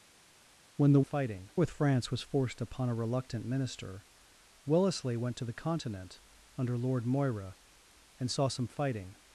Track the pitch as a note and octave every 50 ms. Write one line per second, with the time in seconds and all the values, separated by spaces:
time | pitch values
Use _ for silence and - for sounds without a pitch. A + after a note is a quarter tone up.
0 | _ - - - - - - - - - - - - - - - C#3+ C#3+ C#3+ C#3
1 | C#3 - - C#3+ C3+ A#2 G#2 F2+ F#2 G#2 - F#3 E3+ - - - D3+ C#3+ C3+ B2
2 | - - C3 A#2 - - - C#3 C3 A#2 - - A#2+ - - - B2+ B2 A#2+ A2+
3 | A2+ A2+ B2 B2+ B2+ - - A2+ G#2 A2+ B2+ C3+ C3+ A#2+ - - - F#2+ F#2+ G2
4 | - - - - - - - - - - - - - C#3 D3+ F3 F#3+ G3 - -
5 | - B2+ A#2+ A#2 A#2+ B2 A#2 - C3 A2+ A2+ - - D#3+ E3 D#3 - A#2 G2+ F#2
6 | F#2 F2+ - - - - - - - - - - B2+ A#2+ B2 A#2+ A#2+ C3 C3 B2+
7 | A2 B2 B2+ C#3 C#3 C3+ A#2 G#2 F#2+ F#2 F2+ - - - - - - - - -
8 | - - - - B2+ A#2+ - - C#3 C3 - - B2 - - - D3 C#3 A#2 G#2
9 | F#2 F#2 G2+ - - -